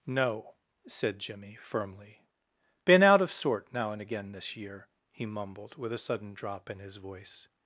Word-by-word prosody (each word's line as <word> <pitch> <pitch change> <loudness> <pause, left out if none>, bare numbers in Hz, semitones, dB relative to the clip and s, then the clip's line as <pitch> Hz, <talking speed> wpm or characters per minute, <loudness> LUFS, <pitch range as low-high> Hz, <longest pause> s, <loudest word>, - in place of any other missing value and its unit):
"No," 130 -4 -2 0.3
said 100 -1 -4
Jimmy, 100 +1 -11
firmly. 100 +1 -8 0.6
"Been 185 +2 +10
out 200 0 +10
of 180 - 0
sort - - -3
now 120 -4 -3
and 105 0 -9
again 100 -1 -8
this 95 -3 -9
year," 100 -3 -14 0.2
he - - -8
mumbled 105 +2 -11
with 120 -4 -7
a - - -4
sudden 105 -4 -6
drop 100 -1 -10
in 95 - -10
his 100 +1 -15
voice. 95 -1 -15
105 Hz, 175 wpm, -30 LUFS, 100-115 Hz, 0.6 s, Been